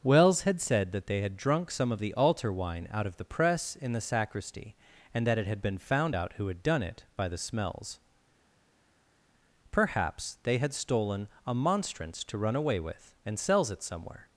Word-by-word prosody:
Wells 170 +7 +9
had 195 -1 +2
said 105 - +2
that 100 -1 -4
they 100 -1 -1
had 100 -1 -3
drunk 150 - +1
some 130 -3 0
of 110 - -2
the 105 -2 -3
altar 135 -4 +4
wine 85 -2 -5
out 105 0 -2
of 95 -3 -7
the - - -9
press 170 +1 +2
in 130 -10 -5
the 115 - -2
sacristy 105 -3 -3 0.4
and 115 0 0
that 115 -1 +4
it 110 - 0
had 105 0 -4
been 100 -2 -2
found 140 - +1
out 90 -1 -3
who 105 -2 -3
had 90 -2 -6
done 160 0 +3
it 115 - -10
by 100 -2 -1
the 90 0 -7
smells. 100 -1 -5 1.7
Perhaps - - +1
they 120 +1 +2
had 145 +2 -1
stolen 105 -7 -1 0.2
a 125 - -1
monstrance 130 - -1
to 110 - -7
run 110 +4 0
away 145 -10 +1
with 80 0 -11
and 105 0 -5
sells 190 - +4
it 100 - -9
somewhere. 85 -2 -9
110 Hz, 195 wpm, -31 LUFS, 100-145 Hz, 1.7 s, Wells